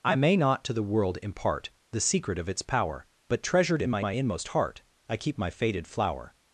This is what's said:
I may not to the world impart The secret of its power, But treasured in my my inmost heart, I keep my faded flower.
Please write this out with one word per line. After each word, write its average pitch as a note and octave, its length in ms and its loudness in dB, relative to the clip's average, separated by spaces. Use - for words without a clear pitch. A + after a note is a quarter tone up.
I - 120 2
may D3 200 4
not C3+ 280 4
to B2+ 100 -4
the A2+ 80 2
world G2+ 400 2
impart F#2 480 -2
The A2+ 100 -2
secret G2 380 0
of E2+ 100 -4
its F#2+ 140 -4
power, E2 420 -2
But A#2+ 160 0
treasured E3+ 400 2
in B2+ 80 0
my G#2 140 0
my G2+ 140 0
inmost A#2 340 -2
heart, G2 240 -2
I A2+ 100 -2
keep - 200 -4
my F#2 140 0
faded G2 340 -2
flower. D2+ 480 -4